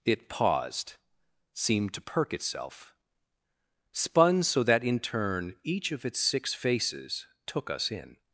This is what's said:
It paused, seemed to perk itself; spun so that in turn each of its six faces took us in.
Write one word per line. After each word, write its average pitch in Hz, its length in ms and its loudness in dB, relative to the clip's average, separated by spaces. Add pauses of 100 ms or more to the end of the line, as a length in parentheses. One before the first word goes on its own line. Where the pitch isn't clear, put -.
It - 260 0
paused, 69 640 0 (600)
seemed 104 400 0
to - 80 -10
perk - 340 -4
itself; - 600 -10 (1000)
spun 175 520 4
so 135 180 2
that 117 220 4
in 120 160 2
turn 95 640 -2
each 180 260 -4
of 135 160 -6
its - 140 -4
six - 340 -2
faces 107 760 -2 (180)
took - 260 -6
us - 220 -4
in. 65 240 -12 (160)